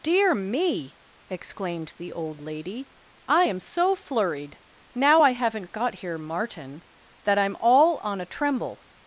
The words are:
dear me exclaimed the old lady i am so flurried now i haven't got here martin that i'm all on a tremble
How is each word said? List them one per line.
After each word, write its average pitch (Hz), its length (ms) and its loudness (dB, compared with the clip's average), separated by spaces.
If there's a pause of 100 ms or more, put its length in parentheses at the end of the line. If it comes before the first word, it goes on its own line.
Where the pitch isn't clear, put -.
dear 370 300 4
me 202 640 -2 (320)
exclaimed 175 680 -6
the 175 140 -10
old 156 300 -6
lady 156 480 -8 (380)
i 330 160 4
am 208 180 2
so 370 380 0
flurried 156 640 -2 (360)
now 294 280 6
i 269 100 6
haven't 226 400 -4
got 226 240 -4
here 170 220 -6
martin 160 680 -8 (400)
that 202 160 4
i'm 196 200 0
all 269 400 6
on 202 220 -4
a 180 40 -4
tremble 220 540 -2 (260)